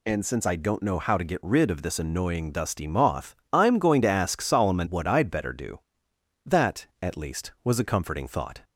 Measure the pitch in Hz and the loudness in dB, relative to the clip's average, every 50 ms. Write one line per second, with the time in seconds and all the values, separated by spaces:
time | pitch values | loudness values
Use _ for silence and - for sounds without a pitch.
0 | _ 110 107 101 98 - 123 117 - 95 90 82 78 104 107 - - 104 92 85 | _ 0 -2 -2 0 -2 -2 0 0 0 -2 0 0 -2 -2 0 0 -2 -2 -2
1 | - - 107 90 90 78 92 - - 87 117 156 165 110 85 71 65 85 - - | 0 0 0 0 0 -4 -6 -6 -2 2 4 4 4 4 0 -2 -4 -4 -4 -2
2 | 82 80 82 90 90 87 85 82 80 78 71 85 80 - - - 73 76 80 107 | -4 -2 -2 0 0 0 -2 -2 -4 -4 -4 -4 -4 -4 -6 -8 -8 -2 2 2
3 | 143 120 71 65 - - - _ _ _ - 165 202 240 247 214 175 170 151 135 | 2 2 2 -2 -10 -14 -20 _ _ _ 2 4 4 4 4 4 4 4 4 6
4 | 113 104 98 98 90 - - - - - 151 127 110 98 92 90 85 87 92 85 | 4 4 4 2 0 0 -4 -6 -2 2 2 4 4 4 2 0 0 -2 -2 -2
5 | 78 87 110 151 - 90 - 78 - 64 62 64 69 50 - - _ _ _ _ | 0 2 2 2 0 0 -4 -6 -6 -6 -8 -8 -10 -12 -12 -14 _ _ _ _
6 | _ _ _ _ _ _ _ _ _ 131 185 170 135 101 - - - _ _ _ | _ _ _ _ _ _ _ _ _ 2 2 4 4 2 -2 -6 -16 _ _ _
7 | - 90 85 - 76 69 65 - - - _ _ _ 120 120 117 110 - - 98 | -6 -6 -4 -6 -8 -8 -8 -10 -10 -12 _ _ _ 0 0 0 0 0 0 0
8 | - - 76 71 65 - - - 64 - - - - _ _ | 0 -2 -4 -6 -6 -4 -6 -6 -6 -6 -12 -18 -20 _ _